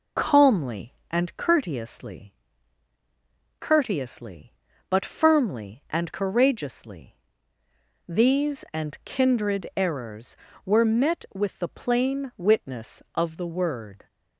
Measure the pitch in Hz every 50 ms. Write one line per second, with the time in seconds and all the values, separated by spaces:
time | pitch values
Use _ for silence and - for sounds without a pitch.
0 | _ _ _ - - - - 285 294 269 226 175 143 127 113 101 - 120 _ _
1 | _ _ - 170 180 170 _ - - - 339 311 - 180 147 120 113 - - -
2 | - 110 92 - - 101 _ _ _ _ _ _ _ _ _ _ _ _ _ _
3 | _ _ _ _ _ _ _ _ _ _ _ _ - - 311 311 262 - 196 147
4 | 131 123 - - 123 110 90 80 - - _ _ _ _ _ _ _ _ 185 190
5 | - - - - - 320 320 302 262 202 139 113 104 98 110 127 _ _ - 170
6 | 175 - - - 202 190 190 233 262 277 254 - 151 131 - - - 117 98 82
7 | 65 - _ _ _ _ _ _ _ _ _ _ _ _ _ _ _ _ _ _
8 | _ - 170 190 240 254 269 277 294 294 285 - - - - 160 156 151 - -
9 | _ - - - 262 262 254 220 214 208 196 196 185 - _ 185 190 175 156 135
10 | 120 113 104 107 120 - - _ - - - - _ 185 202 226 233 220 220 233
11 | 262 311 339 _ - _ - 190 202 190 _ _ 180 160 _ - - 247 240 240
12 | 254 269 269 277 277 254 _ - 175 202 220 - _ - 131 117 113 - - -
13 | - _ _ 165 170 165 160 165 180 170 165 180 180 170 135 117 110 104 98 101
14 | - _ _ _ _ _ _